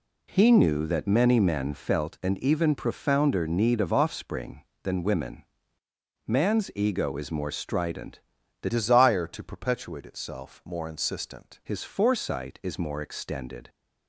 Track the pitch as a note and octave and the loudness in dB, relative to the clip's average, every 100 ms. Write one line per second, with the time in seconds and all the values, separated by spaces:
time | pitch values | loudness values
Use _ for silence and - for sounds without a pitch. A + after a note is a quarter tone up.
0 | _ _ _ - A#3 A#3 F2 D2 D#2 D#2+ | _ _ _ 4 8 8 6 4 0 0
1 | G2 A2 B2 B2 F#2 D2 C2+ D2 - F2 | 2 4 4 6 4 2 -2 -6 -2 0
2 | D#2 - F#2 F#2+ C3 D3+ D#3+ C#3+ A#2+ - | -2 -4 -2 0 0 2 2 2 -2 -4
3 | - C#3 D3 G2 D#2+ F2 A#2 A2+ F2+ A2+ | 0 2 2 2 0 2 2 2 2 2
4 | D#3+ - - C2 A#1+ D2 _ _ F#2+ F#2 | 0 -4 -8 -8 -8 -14 _ _ -4 -2
5 | F2 F#2 B1 A#1 _ _ _ _ _ _ | 0 0 -2 -10 _ _ _ _ _ _
6 | _ _ - A#2+ F3+ A3 F#3+ G2+ G#2 F#2 | _ _ -2 0 2 0 -2 -2 0 0
7 | D2 D2 C#2+ D2+ D2 - - G2 E2+ D#2 | -2 -4 -4 -4 -4 -6 -4 -2 -2 -6
8 | A1+ - _ _ _ _ G2 A#2 G#2 A#2+ | -10 -16 _ _ _ _ -4 -2 4 6
9 | C3 G2 E2 - - F#2+ - B2 - D2+ | 6 4 -4 -8 -14 -8 -4 -4 -6 -12
10 | B1 - - C2+ C2+ - - F2 D#2+ D#2 | -12 -12 -10 -10 -12 -16 -10 -6 -6 -6
11 | - F#2 - A#1+ _ - - G#2 - - | -6 -6 -10 -14 _ -20 -8 -8 -6 0
12 | A3+ B3 - C#2 C2 - F#2 E2 D#2+ D2 | 0 0 -4 -6 -6 -8 -8 -4 -4 -4
13 | D2 - - D2 B1 B1 A#1+ _ _ _ | -8 -10 -8 -8 -8 -12 -16 _ _ _